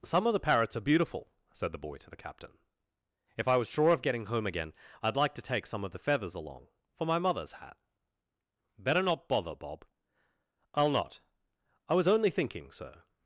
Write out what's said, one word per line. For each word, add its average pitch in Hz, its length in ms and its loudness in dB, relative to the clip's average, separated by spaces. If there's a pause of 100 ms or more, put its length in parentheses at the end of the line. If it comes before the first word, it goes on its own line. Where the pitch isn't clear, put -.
"Some 185 220 2
of 233 80 4
the 190 60 2
parrots 123 360 2
are 117 60 -4
beautiful," - 500 2 (220)
said 85 200 -4
the 80 40 -10
boy 73 200 -10
to - 120 -20
the - 60 -18
captain. - 420 -14 (800)
"If - 100 -2
I 127 100 4
was 120 120 2
sure 156 220 4
of 156 100 2
getting 123 240 -2
home 110 220 -2
again 82 260 -4 (300)
I'd 110 120 -2
like 143 200 2
to 123 80 -8
take 113 240 -4
some 104 160 -4
of 95 80 -6
the 92 80 -12
feathers 117 340 -2
along, 73 360 -10 (220)
for - 140 -6
my 165 140 0
mother's 156 320 -2
hat." - 260 -16 (1000)
"Better 143 240 2
not 175 240 0
bother, 87 260 0
Bob." 76 320 -10 (880)
"I'll 147 160 4
not. 113 300 -2 (680)
I 147 60 0
was 175 140 4
only 214 240 4
thinking, 85 400 -4
sir." - 320 -14 (220)